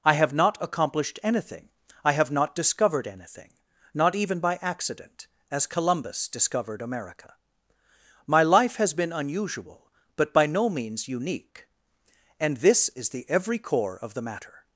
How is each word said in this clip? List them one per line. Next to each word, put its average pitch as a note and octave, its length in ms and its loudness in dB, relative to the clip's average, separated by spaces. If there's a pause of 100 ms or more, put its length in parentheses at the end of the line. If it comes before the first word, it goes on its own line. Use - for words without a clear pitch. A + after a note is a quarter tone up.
I D#3 100 6
have D3+ 200 2
not E3+ 260 2
accomplished D#3 640 -2
anything, G#3+ 460 -4 (340)
I D3 100 2
have C#3+ 180 2
not D3 240 0
discovered D#3+ 520 0
anything, F#2+ 440 -16 (420)
not E3+ 220 2
even F#3+ 240 -2
by F3 220 -2
accident, - 640 -8 (240)
as C#3+ 160 0
Columbus E3 600 0
discovered A2 540 -2
America. A#2 520 -10 (920)
My D#3 160 4
life F#3+ 360 4
has G3+ 160 0
been E3+ 180 -2
unusual, D3+ 800 -8 (260)
but D3+ 180 0
by D3+ 120 6
no F#3+ 240 0
means A2+ 380 -6
unique. C3 600 -8 (720)
And D3+ 180 0
this F3 320 4
is B2 200 -6
the B2+ 200 -8
every F#3+ 300 -2
core G#2 420 -2
of A2 120 -10
the B2+ 80 -6
matter. - 440 -12 (100)